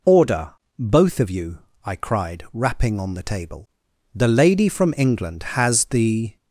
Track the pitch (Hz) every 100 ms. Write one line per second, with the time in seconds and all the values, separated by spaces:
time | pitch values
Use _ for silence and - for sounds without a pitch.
0 | - 185 123 85 78 _ _ - 113 147
1 | 180 - 98 92 85 82 _ _ - 92
2 | - 110 85 87 - 110 123 - 123 104
3 | 95 90 - 104 82 73 - _ _ _
4 | _ - 117 117 165 196 208 - 180 139
5 | 131 113 87 82 - - 120 117 - 123
6 | 113 110 113 _ _